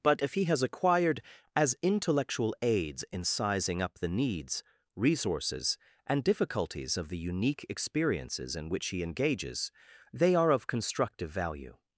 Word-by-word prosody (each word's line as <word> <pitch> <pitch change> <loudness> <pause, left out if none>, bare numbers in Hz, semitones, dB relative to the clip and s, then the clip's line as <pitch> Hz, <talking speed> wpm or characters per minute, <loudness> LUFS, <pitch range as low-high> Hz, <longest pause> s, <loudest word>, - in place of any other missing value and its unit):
But 150 -1 +5
if 140 - -1
he 195 0 +1
has 160 -6 +2
acquired 175 +3 +3 0.3
as 150 -5 +5
intellectual 150 - +1
aids 85 - 0
in 90 - -6
sizing 95 0 +2
up 90 - -4
the 90 - -2
needs, 90 - -1 0.3
resources, - - +2 0.3
and 140 0 +1
difficulties 75 - 0
of 85 -4 -5
the 90 - -6
unique 90 - -2
experiences 70 - -1
in 80 -1 -8
which 95 - -2
he 90 -2 -3
engages, 70 -6 -1 0.4
they 175 +2 +5
are 165 -2 +5
of 130 -6 +2
constructive 100 -6 -1
value. 75 -6 -6
105 Hz, 145 wpm, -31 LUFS, -, 0.4 s, But